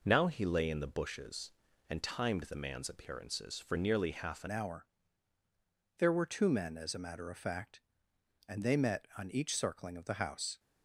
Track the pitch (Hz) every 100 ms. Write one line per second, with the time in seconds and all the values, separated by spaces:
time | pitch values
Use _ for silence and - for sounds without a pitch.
0 | 101 123 175 151 92 85 80 78 71 -
1 | 73 - 64 - - _ _ _ _ 80
2 | - - 120 95 76 73 71 65 - -
3 | - 65 - - - - - 87 98 110
4 | 85 - 90 - 95 107 101 82 _ _
5 | _ _ _ _ _ _ _ _ _ -
6 | 175 170 170 - 202 123 82 80 80 90
7 | 87 85 87 87 101 87 104 - _ _
8 | _ _ _ _ - 101 113 147 123 98
9 | - - 95 131 147 - 98 - 90 87
10 | 87 104 87 - - - _ _